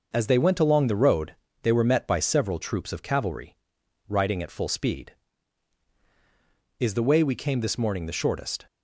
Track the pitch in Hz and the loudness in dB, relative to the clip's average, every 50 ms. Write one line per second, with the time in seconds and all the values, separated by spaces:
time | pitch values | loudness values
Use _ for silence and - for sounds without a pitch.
0 | _ _ - 120 110 104 127 123 139 185 180 - 160 151 151 151 143 120 107 101 | _ _ -4 -4 0 2 2 4 4 2 2 2 2 4 4 4 4 2 2 2
1 | 123 143 98 80 76 - - _ _ _ _ _ - 113 117 117 113 120 127 120 | 4 4 4 2 -2 -8 -12 _ _ _ _ _ 0 2 2 4 4 4 2 0
2 | - - 117 113 - - - 151 117 101 90 80 - - - 95 - - - 85 | 2 0 -2 0 0 0 0 0 0 0 -4 -6 -4 -4 -4 -4 -4 -6 -10 -10
3 | - - 135 139 117 92 76 58 60 - _ _ _ _ _ _ _ _ _ _ | -6 -4 -4 -2 -2 -4 -6 -6 -12 -14 _ _ _ _ _ _ _ _ _ _
4 | _ - 104 101 98 98 101 90 85 76 - - 95 76 - - - 120 85 69 | _ -2 0 0 0 0 0 -4 -4 -8 -4 -6 -4 -4 -4 -2 -2 -4 -4 -4
5 | 62 - _ _ _ _ _ _ _ _ _ _ _ _ _ _ _ _ _ _ | -10 -18 _ _ _ _ _ _ _ _ _ _ _ _ _ _ _ _ _ _
6 | _ _ _ _ _ _ _ _ _ _ _ _ _ _ _ _ 127 110 98 117 | _ _ _ _ _ _ _ _ _ _ _ _ _ _ _ _ -2 0 0 0
7 | 113 131 151 165 160 139 123 - - 143 135 123 110 104 - - 117 107 98 92 | 2 4 4 4 4 2 0 -2 -4 -2 -2 -2 -2 -2 -2 -2 -2 -2 -2 -4
8 | 82 80 82 - - 135 90 - - - - - - _ _ _ | -6 -6 -6 -2 -2 -2 -2 -2 -6 -10 -10 -10 -12 _ _ _